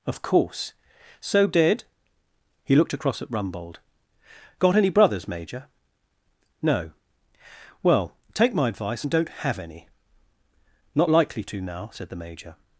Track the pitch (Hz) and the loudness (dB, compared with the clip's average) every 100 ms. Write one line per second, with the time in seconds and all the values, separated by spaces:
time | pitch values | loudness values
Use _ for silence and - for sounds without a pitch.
0 | - - - 185 90 - - _ _ _ | -8 -8 0 2 2 -6 -14 _ _ _
1 | - - - 202 202 170 160 233 - _ | -20 -16 -2 2 4 4 4 2 -4 _
2 | _ _ _ _ _ _ - 135 165 139 | _ _ _ _ _ _ 2 4 4 -2
3 | 139 - - 113 98 90 85 85 _ _ | -4 -4 -6 -4 -4 -6 -12 -16 _ _
4 | _ _ _ - - _ 185 196 196 185 | _ _ _ -20 -20 _ 2 4 4 6
5 | 208 98 - 87 85 123 139 _ _ _ | 4 4 -6 -8 -8 -12 -14 _ _ _
6 | _ _ _ _ _ _ 156 110 80 _ | _ _ _ _ _ _ -2 -2 -4 _
7 | _ _ _ _ - - - _ 180 123 | _ _ _ _ -20 -20 -20 _ 2 2
8 | 87 _ _ - 247 247 123 101 107 117 | 0 _ _ 0 0 2 -2 -2 -6 -4
9 | 143 160 165 - 143 98 82 80 _ _ | -2 -2 -2 -4 -6 -6 -10 -14 _ _
10 | _ _ _ _ _ _ _ _ _ 143 | _ _ _ _ _ _ _ _ _ -2
11 | 165 160 151 - 98 101 92 87 107 - | 4 4 2 -4 -8 -8 -8 -8 -12 -12
12 | 90 90 85 82 85 80 _ | -12 -10 -10 -12 -16 -20 _